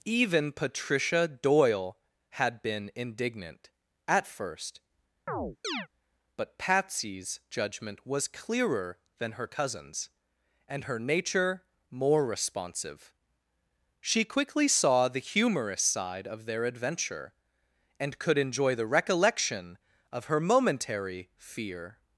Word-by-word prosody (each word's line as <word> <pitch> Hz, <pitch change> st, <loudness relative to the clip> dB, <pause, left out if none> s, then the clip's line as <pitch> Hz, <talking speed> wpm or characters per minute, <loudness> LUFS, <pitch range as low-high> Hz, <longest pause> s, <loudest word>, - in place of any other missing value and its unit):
Even 200 Hz, -10 st, +3 dB
Patricia 145 Hz, +4 st, +1 dB
Doyle 135 Hz, -, +3 dB, 0.4 s
had 120 Hz, -2 st, -1 dB
been 105 Hz, -2 st, -4 dB
indignant, 115 Hz, -7 st, -7 dB, 0.4 s
at -, -, +4 dB
first; -, -, -9 dB, 1.5 s
but -, -, -7 dB
Patsy's 185 Hz, -, 0 dB
judgment 105 Hz, +1 st, -6 dB
was 140 Hz, +1 st, -1 dB
clearer 220 Hz, -, -2 dB, 0.2 s
than 115 Hz, -1 st, -4 dB
her 120 Hz, -, -7 dB
cousin's 105 Hz, -, -5 dB, 0.6 s
and 140 Hz, 0 st, -7 dB
her 125 Hz, -4 st, -4 dB
nature 185 Hz, -, +1 dB, 0.3 s
more 140 Hz, +3 st, +3 dB
responsive. -, -, -4 dB, 0.9 s
She 225 Hz, -1 st, +3 dB
quickly 285 Hz, +5 st, +1 dB
saw 125 Hz, -, +6 dB
the 130 Hz, +1 st, -3 dB
humorous 195 Hz, -, +1 dB
side 95 Hz, 0 st, +1 dB
of 110 Hz, 0 st, -10 dB
their 115 Hz, 0 st, -3 dB
adventure 120 Hz, +6 st, -4 dB, 0.7 s
and 140 Hz, -2 st, -4 dB
could 160 Hz, -3 st, +2 dB
enjoy 135 Hz, -1 st, +2 dB
the 115 Hz, -2 st, -2 dB
recollection 165 Hz, -, +2 dB, 0.3 s
of 120 Hz, -, -7 dB
her 155 Hz, 0 st, +1 dB
momentary 110 Hz, -, +1 dB
fear. 90 Hz, -6 st, -10 dB
130 Hz, 105 wpm, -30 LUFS, 110-170 Hz, 1.5 s, saw